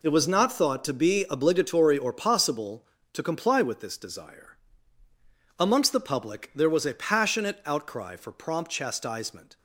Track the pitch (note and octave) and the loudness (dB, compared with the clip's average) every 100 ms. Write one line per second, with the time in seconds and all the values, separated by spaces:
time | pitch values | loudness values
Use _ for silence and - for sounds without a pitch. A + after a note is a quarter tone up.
0 | D#3 D#3 D3 F#3+ B3+ - D#3 C3 - C3 | 4 2 4 4 2 2 0 0 -6 0
1 | E3 G3 F#3 C#3 D3 F3+ E3+ E3+ D#3+ C#3+ | 2 2 -2 2 2 2 2 4 4 4
2 | B2 - G#3+ A#3 - A2+ G#2 A2 _ _ | -2 -2 0 2 2 -2 -6 -10 _ _
3 | _ - F3 D#3 A#3 C4+ C#3+ G#2+ G2 - | _ -8 -6 -2 2 2 2 -4 -10 -12
4 | F#2+ F2+ D#2 - - _ _ _ _ _ | -12 -14 -16 -20 -20 _ _ _ _ _
5 | - _ - _ _ - F3+ C4 C#4 B3+ | -20 _ -20 _ _ -2 2 4 2 0
6 | - C3 A2 G#2+ - C#3 D#3+ D#3+ D3 A#2+ | 0 -4 -4 -14 -14 0 2 2 -2 -6
7 | - G#3+ G#3+ A3+ G3+ G3+ D3 D3 - B2 | -2 0 2 0 -4 -8 -4 -4 -4 -12
8 | F#2 F2+ - - - D#3+ E3 - C3 - | -10 -14 -16 -12 -6 -6 -4 -6 -6 -6
9 | B2+ A2+ A2 E2+ D2+ - | -6 -6 -8 -12 -20 -20